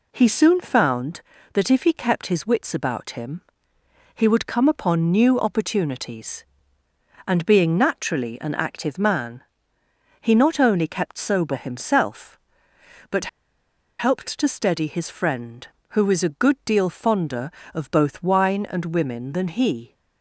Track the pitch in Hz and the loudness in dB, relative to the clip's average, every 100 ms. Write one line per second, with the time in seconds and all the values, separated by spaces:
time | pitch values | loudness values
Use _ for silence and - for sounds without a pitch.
0 | _ - 240 - 311 359 - 247 151 123 | _ 2 2 6 4 4 2 2 2 0
1 | 131 - _ - _ - 190 262 330 - | -4 -10 _ -20 _ -4 2 2 2 0
2 | 240 - - 175 208 233 - 143 135 117 | -2 -2 -2 -4 0 -2 -2 -4 -4 -6
3 | - - 117 170 _ _ _ _ _ _ | -8 -10 -10 -10 _ _ _ _ _ _
4 | _ - 220 226 - 240 277 311 185 170 | _ 0 2 2 0 2 2 2 0 2
5 | 165 190 247 254 214 - - 214 156 127 | 2 4 4 4 0 -2 -2 -2 -2 -6
6 | - 113 - - _ _ _ _ _ _ | -10 -12 -14 -16 _ _ _ _ _ _
7 | _ - - 180 170 208 165 165 254 - | _ -14 -2 -2 4 4 4 2 2 0
8 | - 156 120 117 147 160 165 - 156 156 | -4 -4 -4 -6 -6 -4 -6 -6 -8 0
9 | 208 170 117 120 _ _ _ _ _ _ | 0 0 -4 -12 _ _ _ _ _ _
10 | _ _ - 226 294 - 254 190 165 - | _ _ 0 4 4 4 2 2 -2 -4
11 | 175 - - 196 156 135 135 123 - 277 | -8 -8 -2 -2 0 -4 -6 -10 0 0
12 | 110 - - _ _ _ _ _ _ - | 0 -6 -20 _ _ _ _ _ _ -20
13 | - 147 - _ _ _ _ _ _ - | -6 -6 -6 _ _ _ _ _ _ -4
14 | 240 269 - - 294 - 202 165 156 175 | -2 -2 -6 -4 -4 0 -2 -2 -4 -4
15 | 165 - 170 127 117 120 - _ _ 220 | -8 -4 -2 -2 -8 -16 -20 _ _ 0
16 | 196 185 175 143 262 277 - 208 185 - | 2 2 0 0 0 0 0 0 0 -2
17 | 226 208 160 123 135 - - 165 143 160 | -2 0 -2 -6 -8 -14 -10 -10 0 2
18 | 147 - 175 190 190 196 208 180 165 170 | 2 -2 0 2 2 -2 -4 -6 -4 -2
19 | 143 120 127 160 185 165 254 120 120 _ | -2 -4 -6 -4 -4 0 -2 -2 -10 _
20 | _ _ | _ _